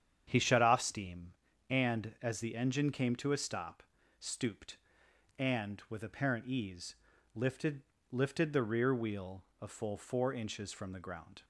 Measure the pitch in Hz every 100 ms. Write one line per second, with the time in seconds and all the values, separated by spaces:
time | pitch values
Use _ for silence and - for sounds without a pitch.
0 | _ _ - 127 - 123 117 123 - -
1 | 92 87 87 - _ _ _ 131 123 113
2 | 107 - 120 113 117 110 131 131 147 139
3 | 127 123 139 143 - 98 82 - - _
4 | _ _ - - 120 95 - - _ _
5 | _ _ _ - 135 123 101 98 - 107
6 | 104 - 139 117 123 131 98 90 - -
7 | _ _ _ 113 127 - 160 143 _ _
8 | _ 123 135 - 160 143 110 117 127 127
9 | 113 101 92 95 _ _ 107 - 107 101
10 | - 127 127 127 110 - 101 - 95 92
11 | 87 87 80 -